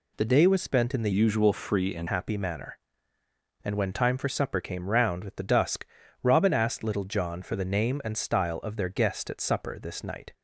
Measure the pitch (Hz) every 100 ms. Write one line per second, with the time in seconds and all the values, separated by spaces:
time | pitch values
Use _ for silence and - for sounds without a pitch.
0 | _ - 113 131 175 190 - 127 120 120
1 | 110 98 110 107 107 98 - 101 95 85
2 | 82 95 - 104 92 76 - - _ _
3 | _ _ _ _ _ _ - 104 98 -
4 | 123 131 - - 143 95 - 90 90 113
5 | 113 90 98 - 98 123 95 - - -
6 | - _ 123 143 190 135 113 - 110 104
7 | 95 104 87 85 - 104 95 101 113 143
8 | 110 107 - 107 87 82 107 110 90 -
9 | 110 - - - - 110 - - 85 -
10 | 98 - - _